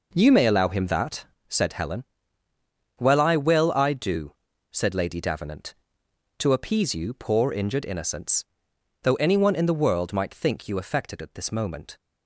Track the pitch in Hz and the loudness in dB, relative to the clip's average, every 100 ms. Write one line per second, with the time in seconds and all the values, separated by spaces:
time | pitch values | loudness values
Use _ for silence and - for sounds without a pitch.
0 | _ 170 240 240 120 101 92 98 90 80 | _ 4 6 6 6 4 2 0 0 -2
1 | 131 - - _ _ - 85 - 76 95 | -2 -8 -16 _ _ -2 -2 -2 -6 -6
2 | - _ _ _ _ _ _ _ _ _ | -10 _ _ _ _ _ _ _ _ _
3 | 123 143 151 165 143 160 165 - 139 143 | 2 4 4 2 2 4 2 2 0 -2
4 | 101 85 73 _ _ _ _ - 104 92 | -4 -4 -6 _ _ _ _ -4 -2 0
5 | 87 85 87 76 76 76 - _ _ _ | -2 -2 -4 -6 -8 -12 -16 _ _ _
6 | _ _ _ _ 139 131 - 220 190 82 | _ _ _ _ 0 0 0 -2 0 -2
7 | 90 135 - 107 131 101 101 135 - 90 | -6 -8 0 2 2 0 -2 -2 -4 -6
8 | 80 76 - - - _ _ _ _ _ | -4 -6 -4 -4 -6 _ _ _ _ _
9 | - - 156 196 196 151 170 160 143 87 | 0 2 2 4 2 2 0 2 2 0
10 | 90 98 98 - 156 110 - 95 92 147 | -2 -2 -4 -2 -2 -2 -4 -6 -2 -6
11 | - - 78 - - 113 104 76 - - | -6 -14 -12 -8 -6 -4 -4 -6 -14 -20
12 | _ _ | _ _